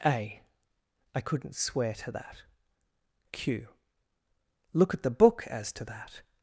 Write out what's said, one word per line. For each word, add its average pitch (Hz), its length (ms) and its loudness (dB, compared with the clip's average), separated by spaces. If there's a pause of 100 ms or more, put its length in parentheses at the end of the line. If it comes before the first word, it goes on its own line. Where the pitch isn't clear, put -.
A. 117 380 0 (720)
I 127 80 -2
couldn't - 340 -6
swear 117 380 -2
to - 180 -8
that. - 320 -12 (880)
Q. - 360 -4 (1040)
Look 170 220 6
at - 80 -8
the 131 80 2
book 226 380 6
as 110 240 -8
to - 140 -10
that. - 360 -14 (200)